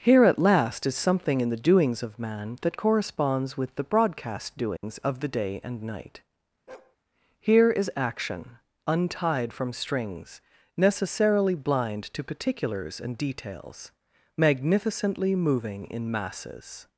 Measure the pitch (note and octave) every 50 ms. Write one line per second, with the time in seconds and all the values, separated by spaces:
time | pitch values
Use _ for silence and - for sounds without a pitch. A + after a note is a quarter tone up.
0 | - A#3+ C4 B3+ A#3+ F#3+ - - D#3+ G3 G3+ D#3+ A#2+ A2+ - - - C3+ B2+ -
1 | - F3+ F#3 F3+ - D#3+ C#3 C3 B2 A#2+ A#2 A2+ A2+ D#3 F#3 F#3+ D#3 B2+ A#2 -
2 | B2 A2 G#2+ - A#2 A2 G#2+ G#2 G#2 G#2+ A#2+ - - F3 - - - A3 A3 A3
3 | G3+ - _ - D3 C#3 C3+ C3 C3 C3+ - - C3 B2+ _ - C#3+ _ G#3 A3
4 | A3+ G#3 E3 - - A#2+ G#2 G2+ - - _ - A#2+ A2 F2+ - - G#2+ - -
5 | - C#3 C3+ B2 D3+ C#3 B2+ A#2+ G#2 F#2+ G2 - - B2 B2 A2 G#2+ A2 A2 E2
6 | - - _ - _ _ _ _ _ _ _ _ _ - - - _ _ _ _
7 | _ _ _ _ _ _ _ _ _ - A3 A3+ A3+ A#3 - - G3+ F#3 - C#3+
8 | C3 A#2 - - - - G2+ F2 - A#2+ - _ _ _ _ _ _ D3+ D#3+ E3+
9 | F3+ E3+ - - F3+ E3 D3+ C3 A#2+ A2+ - - C3 B2+ A#2+ - - - C#3+ C3
10 | A2+ G#2 F2+ E2 - - - - _ _ _ _ _ _ _ - F#3 G3 F#3+ -
11 | F#3+ E3+ - - G#3+ G#3+ G#3 G3+ G3 F#3+ F#3 D3+ C3 D3 C#3 C3 A#2+ A2 G#2+ G#2+
12 | G#2 - - - C3+ - - _ - C3+ C3 - - A#2 G#2+ G2 E2+ D#2 - -
13 | - B2 A#2+ A2 C#3+ C#3 B2+ - - G#2+ F#2+ - - - - - - - _ _
14 | _ _ _ _ _ _ _ - D#3 D3+ C#3+ B2+ C3 D#3 F#3 G#3 - A3+ - -
15 | - B2+ B2+ - F#3+ F#3+ F#3+ F#3 F3 D3+ C3+ A#2+ G#2+ G#2+ G2 G2+ F#2+ - - A#2
16 | A#2 A2+ A2+ G#2+ G2 F#2 - - - - - A#1+ - - - - - _ _